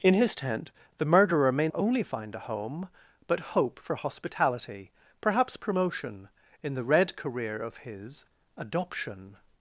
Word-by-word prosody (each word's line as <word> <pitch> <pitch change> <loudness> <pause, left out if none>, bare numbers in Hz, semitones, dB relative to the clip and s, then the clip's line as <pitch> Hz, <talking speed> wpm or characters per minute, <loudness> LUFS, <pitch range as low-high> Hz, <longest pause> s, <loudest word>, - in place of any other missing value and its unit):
In 185 0 +8
his 225 +2 +5
tent, 120 -5 -4 0.3
the 155 - 0
murderer 170 -5 +7
may 150 +4 +2
only 230 +7 +2
find 110 - -8
a 110 - -8
home, 120 - -6 0.4
but - - +1
hope - - 0
for - - -4
hospitality 100 -6 -2 0.3
perhaps 235 +4 +2
promotion, 175 - -2 0.3
in 145 -3 -4
the 130 -2 -4
red 165 +9 +4
career 120 -7 -5
of 115 +1 -8
his 115 +2 -12 0.3
adoption! 105 - -6
135 Hz, 145 wpm, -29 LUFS, 110-185 Hz, 0.4 s, In